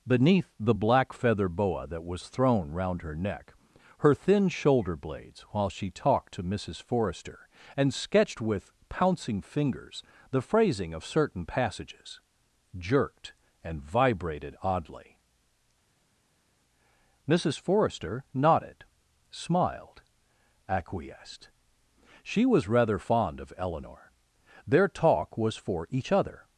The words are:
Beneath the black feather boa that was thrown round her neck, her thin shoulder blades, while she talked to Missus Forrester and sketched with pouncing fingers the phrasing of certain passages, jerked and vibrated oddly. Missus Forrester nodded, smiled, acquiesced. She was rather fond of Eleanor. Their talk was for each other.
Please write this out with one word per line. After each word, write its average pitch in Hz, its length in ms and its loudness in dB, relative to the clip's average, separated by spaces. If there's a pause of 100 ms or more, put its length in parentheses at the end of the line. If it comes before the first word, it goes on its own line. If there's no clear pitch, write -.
Beneath 131 520 4
the 107 140 2
black 110 400 2
feather 104 380 0
boa 85 380 -2
that 82 180 -10
was 87 240 -8
thrown 113 420 2
round 90 300 -4
her 78 140 -10
neck, 90 380 -6 (440)
her 147 160 6
thin 196 360 2
shoulder 120 480 2
blades, 71 460 -12 (100)
while 101 200 0
she - 180 -8
talked - 460 -2
to 98 80 -8
Missus 92 360 -6
Forrester - 720 -4 (260)
and 139 160 0
sketched - 480 0
with 107 340 -2 (180)
pouncing 170 500 0
fingers - 600 -4 (280)
the 131 120 0
phrasing 123 500 2
of 80 100 -8
certain 139 440 -2
passages, - 760 -6 (560)
jerked 98 560 -2 (300)
and 80 180 -8
vibrated 80 800 0
oddly. 90 580 -4 (2000)
Missus 156 300 0
Forrester 131 800 -2
nodded, 143 500 2 (460)
smiled, - 720 -4 (680)
acquiesced. 87 800 -8 (760)
She 214 200 0
was 196 240 4
rather 110 300 4
fond 92 420 0
of 67 160 -14
Eleanor. 82 560 -8 (560)
Their 170 220 4
talk - 480 2
was 110 180 0
for 82 340 -4
each 131 220 -4
other. - 340 -2 (120)